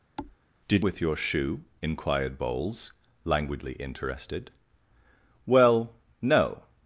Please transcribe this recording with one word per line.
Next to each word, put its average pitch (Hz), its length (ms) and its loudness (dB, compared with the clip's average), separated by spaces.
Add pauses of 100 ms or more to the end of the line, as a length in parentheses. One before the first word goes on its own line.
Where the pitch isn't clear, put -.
(640)
"Did 101 200 2
with 90 220 0
your 80 120 0
shoe?" 73 520 -4 (160)
inquired 69 580 -4
Bowles, 67 560 -4 (300)
languidly 71 500 -4
interested. 67 760 -8 (960)
"Well, 120 480 6 (260)
no." 113 400 2 (240)